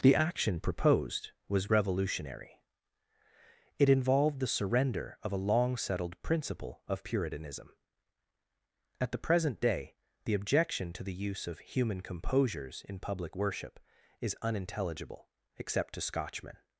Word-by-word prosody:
The 135 +1 +10
action 155 - +2
proposed - - +2 0.2
was 100 +1 0
revolutionary. 95 -9 0 1.2
It 140 -1 +7
involved 135 +2 +5
the 130 -3 +1
surrender 120 +6 +1
of 105 -2 -4
a 95 0 -1
long 125 +5 +3
settled 90 -5 -3
principle 160 -2 -2
of - - -3
Puritanism. 75 -2 -4 1.3
At 125 -2 0
the - - -3
present 165 -6 +2
day 120 -5 0 0.3
the 110 - +1
objection 105 - +2
to 90 - -8
the 95 -1 -5
use 100 -1 -4
of 85 - -9
"human 110 -8 +1
composures" 95 - -1
in 100 -2 -8
public 95 -3 -5
worship 100 +1 -3 0.4
is - - -2
unintelligible, 100 -6 -4 0.3
except - - -2
to - - -5
Scotchmen. - - -4
100 Hz, 130 wpm, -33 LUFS, 95-130 Hz, 1.3 s, The